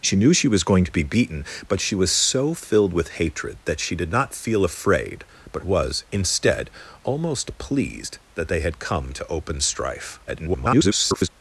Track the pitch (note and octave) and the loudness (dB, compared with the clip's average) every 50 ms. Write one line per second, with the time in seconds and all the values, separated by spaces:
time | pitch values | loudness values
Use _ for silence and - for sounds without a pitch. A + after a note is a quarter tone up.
0 | - - G2 F#2+ G#2+ C#3+ F3+ - - - G#2+ F#2 - - G2 F#2 F2+ - - F2 | 0 2 4 6 6 6 6 6 4 4 4 2 4 4 4 4 4 4 2 -2
1 | D2+ C#2 - A#2 B2 - D#2+ D2 C2+ - - - - - G2+ G2 - - G#2+ F#2 | -2 2 2 0 0 0 -2 -10 -10 -10 -12 -14 -4 -2 -2 -2 0 -2 2 2
2 | F#2 F2+ - - - - - C3 C3+ D3+ E3 - - - A2 G#2+ G#2 F#2+ E2 E2+ | 2 2 2 2 2 2 2 2 0 0 -2 -4 -4 2 4 4 4 4 2 -2
3 | D#2 - - - E2+ D#2+ - - - A1+ - - - - D#2+ D#2 - - - E2+ | -2 -2 -2 -2 -2 -2 -2 -6 -10 -10 -12 -6 -4 -4 -4 -4 -4 -6 -4 -4
4 | F2 D#2+ F#2+ A#2+ C#3 - - - - A#2 A2 G2+ F#2+ E2+ - - - G2+ F#2 C2 | -4 -2 0 -2 -2 -2 -6 -8 -4 0 2 2 2 0 0 -2 2 2 2 2
5 | A1 - - - - - - - - - - - - F2+ F#2+ E2+ C#2 - - - | 0 -6 -12 -14 -18 -20 -20 -20 -20 -10 -10 -8 -2 0 0 0 0 0 -4 -6
6 | - - - G2 F2 - - - - A#2 - - - - - - - - - - | -6 -4 -4 -2 0 0 -2 2 2 2 2 2 -4 -10 -12 -20 -20 -20 -20 -8
7 | - - C3 D#3 E3 E3 C#3+ - - - - - - - C#3 C#3 G2 A#1+ G#1+ G#1 | -4 -4 -2 -2 -2 -2 -2 -4 -6 -8 -10 -12 -6 -2 0 0 0 -2 -6 -10
8 | - - - - _ _ - - D#2+ C#2+ F2 E2 D2+ E2+ D#2+ - - - G#2+ D#2+ | -12 -12 -14 -14 _ _ -6 -6 -4 -2 -2 0 0 -2 -4 -4 -4 -4 -2 -2
9 | C2+ C2 C2+ - - - E2+ D#2 - - D2+ C#2 C2+ - - - - C2 - - | -2 -6 -8 -10 -6 -6 -6 -6 -4 -6 -4 -2 -2 -2 -2 -2 -4 -6 -6 -8
10 | - - - - - - - - E2 E2 F2+ B1 B1+ B2 B2+ C#3 - G2 - - | -12 -14 -14 -14 -10 -10 -8 -6 -2 -2 -2 0 2 4 4 6 6 6 4 2
11 | - - - - F#2+ - _ _ | 2 0 2 2 0 -2 _ _